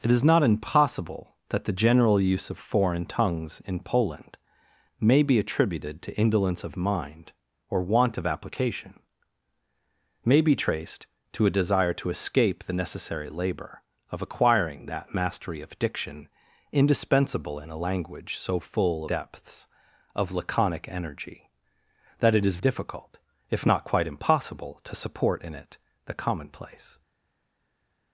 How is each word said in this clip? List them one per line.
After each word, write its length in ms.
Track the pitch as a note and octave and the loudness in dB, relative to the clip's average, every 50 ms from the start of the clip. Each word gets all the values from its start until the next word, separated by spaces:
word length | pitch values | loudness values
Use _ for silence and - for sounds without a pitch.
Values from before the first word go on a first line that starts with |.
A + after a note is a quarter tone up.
| - | 4
It 60 | A#2+ | 4
is 140 | B2 A#2+ B2 | 2 4 6
not 180 | D#3 E3 E3 | 6 6 6
impossible 920 | D3+ A#2+ G#2+ G#2+ - - - D3 D3 C3+ - - E2+ E2 D#2+ - - _ _ _ _ _ | 6 4 4 2 0 2 4 4 4 4 0 -8 -8 -8 -10 -12 -12 _ _ _ _ _
that 160 | - G#2+ - | -4 -2 -2
the 140 | - F#2+ F#2 | -2 0 2
general 400 | A2 A#2 A#2+ B2+ A#2+ A2 G#2 G2 | 4 6 6 6 6 6 4 4
use 300 | G2 F#2+ F#2+ F2+ - - | 4 2 2 0 -2 -8
of 180 | F#2 - - | -10 -12 -8
foreign 380 | - - G#2 G2 F2+ E2+ E2+ E2+ | 0 2 2 2 2 0 -2 -4
tongues 560 | - - - A2+ F#2+ E2+ E2 D#2+ D#2 - - - | -4 0 0 0 2 0 -2 -6 -8 -12 -12 -6
in 160 | - F#2 F2 | -6 -6 -6
Poland 540 | - - - B2+ A2+ E2+ D2+ - - - - _ _ _ _ _ _ _ _ _ _ _ _ _ | -4 0 0 2 2 0 -4 -8 -14 -20 -20 _ _ _ _ _ _ _ _ _ _ _ _ _
may 220 | G#2+ A2 B2+ D3 | 4 4 6 6
be 160 | D3 C#3 C3 | 4 4 4
attributed 640 | A2 G2+ - - - C3 G2+ F2 D#2 D2 D2+ D2+ D#2 | 2 2 0 0 0 0 2 0 -4 -6 -8 -10 -8
to 200 | - - - - | -10 -8 -2 2
indolence 420 | G#2+ A2+ G#2+ G#2 G2 F#2 F2+ - - | 2 4 4 4 2 2 0 -2 -6
of 220 | E2 D#2+ F2 F2+ | -8 -6 -2 -2
mind 480 | G2 G2+ F2 C#2+ D2 D2+ D#2+ D#2+ - _ _ _ _ _ _ _ _ | 0 0 -2 -4 -6 -12 -16 -20 -20 _ _ _ _ _ _ _ _
or 140 | G#2 F#2 F2+ | -2 -2 0
want 340 | F2+ G#2+ A#2+ B2+ A#2+ A2+ | 2 4 4 4 4 0
of 80 | - E2 | -2 -2
application; 760 | E2+ - - - - - - B2+ A#2+ G2+ - - F#2 - - _ _ _ _ _ _ _ _ _ _ _ _ _ _ _ _ _ _ _ _ _ _ _ _ _ | -2 -4 -4 -6 -12 -4 -2 -2 -2 -2 -6 -12 -14 -20 -20 _ _ _ _ _ _ _ _ _ _ _ _ _ _ _ _ _ _ _ _ _ _ _ _ _
may 160 | A#2 C3+ D#3 | 4 4 4
be 140 | D#3 D#3 C#3 | 6 4 2
traced 500 | - - - E2 D#2 D#2+ - - - - _ _ _ _ _ - | 2 2 -2 -2 -2 -4 -10 -14 -18 -18 _ _ _ _ _ -2
to 120 | - A2 | 2 2
a 120 | G2+ F2+ | 2 4
desire 360 | G2 F2+ F2 G2+ F#2+ F#2 F2 F2 | 2 2 2 2 2 2 2 0
to 160 | - - F2+ | -2 -4 -4
escape 540 | E2+ - - - - C3+ A#2+ G2+ F2 _ - | -2 -2 -4 0 2 2 2 2 0 _ -6
the 160 | - F2+ F2+ | -4 -4 -2
necessary 500 | F2+ - - - - - E2 D#2 D2+ D2 | -2 -4 -6 -8 -6 -6 -6 -6 -6 -6
labor 540 | D#2 E2+ F2+ F#2+ E2+ - - - - - _ _ _ _ _ _ | -4 -2 -2 -2 -2 -4 -10 -16 -16 -20 _ _ _ _ _ _
of 120 | - - G2 | -8 -8 -8
acquiring 640 | - - - B2 A#2+ A#2+ G#2+ F2 D#2+ C#2+ D2 D#2 | -8 -2 2 4 4 4 4 2 -2 -4 -10 -10
that 260 | D#2 D#2+ D#2 D#2+ - - | -8 -8 -8 -8 -4 -2
mastery 480 | F#2 F2+ F2+ - - - - E2 D#2 | 0 0 0 -2 -6 -8 -8 -8 -8
of 160 | D2+ - - | -10 -12 -6
diction 520 | _ A#2+ G#2+ - - - - C#2+ D2+ - _ _ _ _ _ _ _ _ _ | _ -4 -4 -2 -6 -10 -8 -10 -14 -16 _ _ _ _ _ _ _ _ _
indispensable 880 | - D3 C#3 C#3+ C#3+ - - _ C#3+ C#3 C#3 C3 - - D2 D2+ D2 D2+ | 2 2 4 4 4 0 2 _ 2 2 2 2 -2 -6 -4 -4 -8 -8
in 100 | D2+ D#2+ | -8 -10
a 140 | D#2+ D#2+ E2+ | -8 -4 -2
language 540 | F2+ F#2+ F#2 E2 D#2+ E2+ D2+ E2 - - | -2 -2 -2 -4 -6 -10 -14 -12 -12 -12
so 220 | - - - F#2 F2 | -8 -4 -2 -2 -4
full 460 | - - - A2 G2 F2 E2+ D#2+ D#2 | -4 -2 0 2 2 2 0 -2 -2
depths, 640 | D#2 E2+ D#2 - _ - - _ - - - - _ _ _ _ _ _ _ _ _ _ | -4 -4 -4 -4 _ -18 -20 _ -16 -16 -16 -16 _ _ _ _ _ _ _ _ _ _
of 180 | - G2+ E2+ | -4 -4 -2
laconic 540 | F#2 F2+ - - - - A2 F#2+ E2+ D#2+ - | -2 -6 -4 -2 0 0 0 0 0 -4 -8
energy, 640 | - F2+ F2+ F2 D#2 C#2+ - - D#2 E2 - _ _ _ _ _ _ _ _ _ _ _ _ _ _ _ _ | -8 -8 -6 -6 -6 -8 -10 -14 -14 -14 -20 _ _ _ _ _ _ _ _ _ _ _ _ _ _ _ _
that 160 | A#2 A2+ A2 | 2 4 4
it 100 | G#2+ G2+ | 4 4
is 180 | G2 F2+ | 2 0
difficult, 640 | F2 F#2+ C3 B2+ - - - - - - _ _ _ _ _ _ _ _ _ | 2 0 0 0 0 -8 -8 -10 -14 -16 _ _ _ _ _ _ _ _ _
if 160 | A2+ G#2 - | -6 0 2
not 240 | - G2+ E2+ - - | 2 2 2 0 0
quite 180 | - F#2 E2+ D#2+ | 0 0 0 -2
impossible, 720 | D2 - - - D#3+ C#3+ - - - - - C#2+ C#2+ _ | -6 -4 0 2 2 2 0 -8 -10 -10 -12 -12 -14 _
to 200 | _ - - - | _ -12 -10 -8
support 420 | - - _ - C3+ A2 F2+ - - | -8 -8 _ -2 0 0 0 -2 -6
in 100 | E2 D#2 | -12 -12
it 220 | C#2 - _ - _ _ _ _ _ _ | -12 -14 _ -20 _ _ _ _ _ _
the 80 | - - | -12 -10
commonplace. 840 | - - B2 G#2+ F#2 - - - - - - - - - - - _ _ _ _ _ _ _ _ _ _ _ _ _ _ _ _ _ _ _ _ _ _ _ | -6 -4 -4 -4 -4 -8 -14 -16 -18 -18 -18 -18 -20 -20 -20 -20 _ _ _ _ _ _ _ _ _ _ _ _ _ _ _ _ _ _ _ _ _ _ _